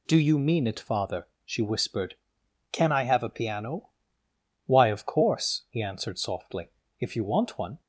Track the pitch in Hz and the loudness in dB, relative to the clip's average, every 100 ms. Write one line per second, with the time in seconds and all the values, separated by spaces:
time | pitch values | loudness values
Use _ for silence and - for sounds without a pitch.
0 | - 160 151 151 139 170 117 - - 110 | 4 4 4 2 2 2 0 -4 -4 -2
1 | 98 90 - _ - - 107 110 - - | -2 -4 -8 _ -8 -4 -2 -2 -2 -2
2 | 92 - _ _ _ _ _ - 160 139 | -4 -8 _ _ _ _ _ -2 2 2
3 | 127 127 113 - 110 104 110 170 _ _ | 2 2 0 -4 -4 -4 -6 -8 _ _
4 | _ _ _ _ _ _ - 131 117 104 | _ _ _ _ _ _ 4 6 6 2
5 | - - 220 135 - - _ 117 104 95 | -2 2 2 2 -4 -6 _ -6 -6 -6
6 | - 92 - 92 _ 95 85 _ _ _ | -8 -6 -6 -6 _ -10 -10 _ _ _
7 | 120 117 98 151 240 - 90 135 | -6 -4 0 0 -2 -4 -8 -8